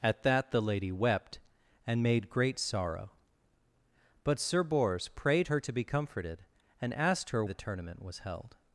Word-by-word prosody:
At 110 -1 +2
that 130 0 +4
the 120 - +4
lady 100 -3 -1
wept, 105 +2 0 0.5
and 115 0 +1
made 115 -1 +3
great 130 +1 +1
sorrow. 90 -7 -2 1.1
But 145 0 +2
Sir 170 +5 +3
Bors 145 - +1
prayed 160 +5 +3
her 150 0 +2
to 140 - -6
be 125 -1 -1
comforted, 105 - -4 0.4
and 120 -1 -3
asked 180 +4 +2
her 110 -3 +1
the 100 -2 -4
tournament 90 -5 -9
was 90 -2 -11
held. - - -10
120 Hz, 165 wpm, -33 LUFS, 95-145 Hz, 1.1 s, that